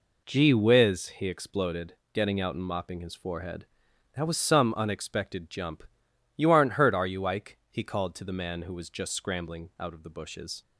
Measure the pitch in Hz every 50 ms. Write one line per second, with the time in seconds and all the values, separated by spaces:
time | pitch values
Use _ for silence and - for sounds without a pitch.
0 | _ _ _ _ _ - - 135 147 151 131 110 104 110 123 127 117 104 92 90
1 | - - - - 101 92 85 - - - _ 101 92 87 82 85 85 87 - _
2 | _ _ _ 107 107 101 98 98 95 92 67 85 92 90 87 87 - - 90 85
3 | 87 85 - - _ 95 87 82 90 87 82 85 - _ _ _ _ _ _ _
4 | _ _ _ 127 151 165 160 - - - 160 147 127 113 107 - 110 107 101 -
5 | - - - 107 95 _ - 92 82 - - 98 90 82 76 _ - - _ _
6 | _ _ _ _ _ _ _ - 147 165 165 156 143 120 101 139 147 123 95 90
7 | 92 95 92 95 95 92 92 107 _ - - _ _ _ _ 117 107 - - 104
8 | 95 90 87 - 95 95 92 92 90 87 87 85 82 92 90 87 85 - _ -
9 | 92 - - - _ 101 92 90 85 82 85 82 82 82 _ - 90 87 82 80
10 | 80 82 78 82 78 - - 80 78 - - - _ _ _